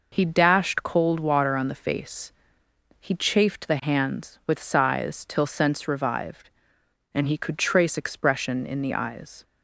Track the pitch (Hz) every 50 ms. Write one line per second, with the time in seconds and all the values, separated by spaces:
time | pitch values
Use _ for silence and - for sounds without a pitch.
0 | _ _ - - 190 165 160 180 170 175 180 196 185 - - - - - - 175
1 | 165 165 165 165 156 151 147 143 139 139 135 135 131 135 139 - - - - -
2 | - - - - - - _ _ _ _ _ _ _ _ _ _ _ _ _ _
3 | - - 190 - - - - 202 208 208 - - - - 156 135 - 151 143 139
4 | 135 135 131 120 - - - _ _ - 156 - - - - 147 135 131 135 131
5 | - - - - - - - - 147 143 - - 156 147 147 - - - 143 135
6 | 139 120 120 117 - 82 - - - - _ _ _ _ _ _ _ _ _ _
7 | _ _ - 139 143 139 151 - - - 156 - - - - 185 175 165 - 156
8 | - - - _ - 143 135 - - - 123 127 127 - 135 139 139 135 - -
9 | 120 117 120 - - - - - - _ _ _